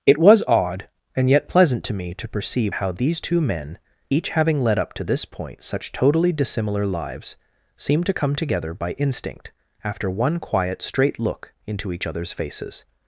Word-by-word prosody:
It 140 - +8
was 205 +7 +9
odd 90 +1 +1 0.3
and 130 0 +2
yet 145 +2 +4
pleasant 170 -10 +5
to 115 - -1
me 90 -3 -6
to 115 - -7
perceive 105 +1 -1
how 95 -2 -2
these 135 - -1
two 175 +2 0
men, 85 - -3 0.3
each 145 +4 +1
having 155 -3 +2
led 110 -4 +2
up - - -3
to - - -6
this - - +1
point - - -11
such - - -3
totally 160 +7 +4
dissimilar 110 -9 0
lives, 85 -4 -5 0.4
seemed 155 +5 +1
to 195 - +2
come 145 -4 -1
together 140 - -2
by 85 +1 -5
instinct, 140 -3 -3 0.3
after 105 -2 -4
one 125 - 0
quiet 95 - -2
straight 135 -1 +1
look 115 -2 -4
into 105 -2 -5
each 85 +1 -4
other's 85 +1 -5
faces. 75 -4 -6
120 Hz, 185 wpm, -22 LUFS, 95-145 Hz, 0.4 s, was